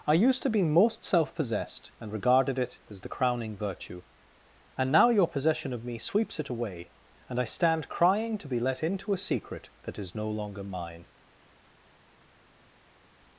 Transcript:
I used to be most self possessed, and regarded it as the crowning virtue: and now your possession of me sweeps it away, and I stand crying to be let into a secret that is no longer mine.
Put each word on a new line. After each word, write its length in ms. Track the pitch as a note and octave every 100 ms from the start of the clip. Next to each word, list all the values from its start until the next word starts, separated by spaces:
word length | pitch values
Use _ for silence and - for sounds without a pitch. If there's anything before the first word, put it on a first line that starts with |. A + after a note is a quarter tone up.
| -
I 60 |
used 280 | E3 A#3+ B3+
to 60 | C4
be 140 | G#3+
most 420 | E3 D3+ A3 -
self 300 | - F3 D3+
possessed, 560 | - B2 G#2+ F2+ - - _
and 120 | G#2+
regarded 460 | G#2 B2 C3 C3+ C3
it 220 | B2 - _
as 120 | G2
the 80 | -
crowning 500 | - B2+ B2 A2 G2+
virtue: 460 | G#2 F2+ - F2+ - _ _ _ _ _ _ -
and 140 | C3
now 180 | D3+ A#3+
your 180 | A3 F3
possession 460 | C#3 C#3+ - C#3
of 100 | B2
me 160 | A#2+ A#2
sweeps 400 | - G#3+ A3 -
it 100 | C#3+
away, 420 | A#2 A2+ F2 F2 _ _ _ -
and 80 | A#2+
I 60 |
stand 460 | A#2+ - E3 D#3+ D3
crying 480 | - F3 G3+ A3+ G#3+
to 100 | C3+
be 140 | A#2+
let 200 | A#2+ C3
into 320 | E3 F#3+ -
a 40 | F#3
secret 540 | - B2 - E2+ - _
that 160 | - -
is 160 | F#2
no 140 | A2 G#2+
longer 340 | G#2+ G#2 G2+
mine. 440 | G2 F#2 E2+ E2 - _ _ _ _ _ _ _ _ _ _ _ _ _ _ _ _ _ _ _ _ _ _